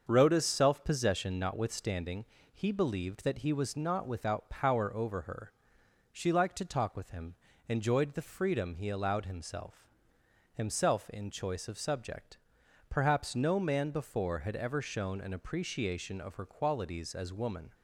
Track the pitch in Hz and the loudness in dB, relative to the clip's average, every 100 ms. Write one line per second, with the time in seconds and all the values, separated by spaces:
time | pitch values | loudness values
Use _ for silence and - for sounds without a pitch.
0 | - 117 151 165 - - 139 143 - 143 | 6 8 8 6 2 6 6 6 0 2
1 | 117 92 98 92 92 98 113 - 117 90 | 4 2 -2 0 -2 0 -2 -2 -2 -2
2 | 85 92 - - - - 196 202 160 98 | -2 -6 -10 -20 -20 -4 -2 0 0 0
3 | 90 98 139 123 151 143 139 147 160 185 | -2 -2 -2 0 -2 0 -2 -2 -2 -2
4 | - 117 107 107 - - 135 123 104 107 | -4 -4 -2 -2 -4 0 2 4 0 -2
5 | 117 95 76 - - _ _ _ _ _ | -4 -4 -6 -10 -12 _ _ _ _ _
6 | _ - 170 170 185 - 190 139 110 - | _ -4 2 4 2 -2 -4 0 -2 -2
7 | - 90 82 87 _ _ - 113 107 127 | -8 -8 -10 -12 _ _ -2 0 4 4
8 | 147 151 - - 190 143 90 85 104 98 | 2 -4 -10 -2 0 2 -2 -4 -4 0
9 | 98 104 95 90 - 90 - - _ _ | 0 0 -2 -8 -8 -10 -10 -16 _ _
10 | _ _ _ _ _ - 107 - 175 110 | _ _ _ _ _ -6 -4 2 4 4
11 | - 104 101 - 98 92 - 101 - 139 | -2 -8 -8 -4 -4 -4 -6 -6 -4 -4
12 | 110 - _ - _ _ _ _ - 147 | -4 -10 _ -20 _ _ _ _ -4 2
13 | 139 143 - - 151 196 175 139 147 147 | 4 4 2 0 2 2 2 2 0 -4
14 | - 117 90 85 92 104 123 143 - 113 | -2 -2 0 0 -2 -4 -2 -2 -2 -2
15 | 95 95 95 92 - 165 180 - 101 90 | -2 -4 -6 -8 -6 -6 -4 -2 -2 -2
16 | - 95 95 - 95 - 147 143 85 85 | -6 -8 -8 -10 -12 -2 0 0 -2 -4
17 | 80 87 90 95 120 87 82 - | -6 -6 -6 -4 -4 -6 -12 -18